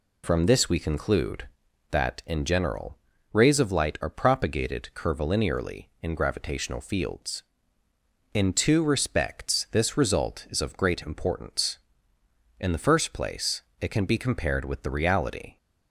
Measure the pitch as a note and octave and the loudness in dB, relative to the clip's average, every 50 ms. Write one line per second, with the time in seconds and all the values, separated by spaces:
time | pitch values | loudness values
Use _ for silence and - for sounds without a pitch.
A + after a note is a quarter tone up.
0 | _ _ _ _ - - E2+ E2+ E2+ F2 F2 E2+ - - F2 E2 - - D2+ C#2+ | _ _ _ _ -2 0 2 4 6 4 4 4 4 2 0 0 0 -2 -2 -2
1 | - - G#2+ F2 B1 G1+ G1+ - - - - _ _ _ _ _ _ _ - D2+ | 2 2 2 2 2 -2 -6 -10 -14 -16 -18 _ _ _ _ _ _ _ 0 0
2 | B1+ B1 - - _ - E2 D2+ C#2+ D#2 F2+ F2+ F2+ C#2+ G#1+ G#1 G1+ - - _ | 0 0 -4 -8 _ -4 -4 -2 0 2 2 2 2 0 -4 -4 -8 -12 -14 _
3 | _ _ _ _ _ _ - G#2 A#2 C#3+ D3 C#3+ C3 F#2 F#2+ E2 D2+ D2+ - - | _ _ _ _ _ _ 4 6 6 6 6 4 2 2 2 2 2 0 -2 -4
4 | D2 D#2+ _ - - B2+ C3 - - D#2+ C#2 D2 B1+ C2 C2+ A#1+ - - _ - | -8 -8 _ 0 2 2 2 4 0 -2 -2 -2 -2 -2 -4 -6 -8 -10 _ -4
5 | - F2 D#2 D2 D2+ D2+ F#2+ A2 A2 F2 C2 B1+ A1 G1+ G1+ G1+ - _ _ _ | -2 -2 -2 0 0 0 2 2 2 0 0 -2 -4 -6 -10 -12 -16 _ _ _
6 | - E2 D#2+ - D#2 C#2 - - - - C#2+ C2+ - - C2+ A#1+ - - G2+ F#2+ | -6 -6 -2 0 0 -2 -2 -4 -8 -6 -6 -6 -4 -6 -8 -10 -6 -4 -2 -2
7 | D2 G1+ G1+ - _ - - - _ _ _ _ _ _ _ _ _ _ _ _ | -2 -2 -6 -8 _ -10 -10 -10 _ _ _ _ _ _ _ _ _ _ _ _
8 | _ _ _ _ _ _ _ G#2+ G2 F#2+ F2+ - - D3+ D3+ E3 D#3+ D3+ C#3+ B2 | _ _ _ _ _ _ _ 2 2 2 2 2 4 4 4 4 4 2 2 2
9 | - - _ E2+ C2 - - - - - - - - _ - G#2+ A2+ - - - | 0 0 _ 0 -2 -2 -6 -14 -6 -4 -4 -4 -4 _ 0 0 0 2 2 2
10 | C#3 G2+ G#2 D#2+ B1+ A1 - - - - - - D2+ C2+ - - F#2+ F#2 E2+ - | 2 4 4 2 0 -2 -6 -12 -16 -8 -4 -4 -4 -4 -2 0 2 2 2 0
11 | - D#2 D#2 - - F#2 - - A1 - _ - - - - _ _ _ _ _ | -4 -10 -8 -4 -4 -4 -4 -4 -8 -8 _ -4 -4 -4 -6 _ _ _ _ _
12 | _ _ _ _ _ _ _ _ _ _ _ _ G2+ F#2 E2+ D#2 - C#3 D#3 D#3+ | _ _ _ _ _ _ _ _ _ _ _ _ -2 -2 -2 0 4 2 4 4
13 | - - - - B1 G1+ G1+ - - - - - _ _ _ _ - F#2 - A#2 | 2 -4 -4 -6 -6 -6 -6 -6 -4 -4 -4 -6 _ _ _ _ -6 -2 0 0
14 | G2 - A2+ G#2+ - B2+ A#2 - - D2+ C2+ C2+ C2 C2 C#2 - - C2+ C2+ D2+ | 2 2 0 0 0 -2 -2 0 0 0 0 0 -2 -4 -6 -4 -4 -4 -2 0
15 | D#2 F2 F#2+ F#2+ C#2+ A1+ - - - - _ _ _ _ _ _ _ _ | 2 2 2 2 0 -2 -6 -10 -14 -16 _ _ _ _ _ _ _ _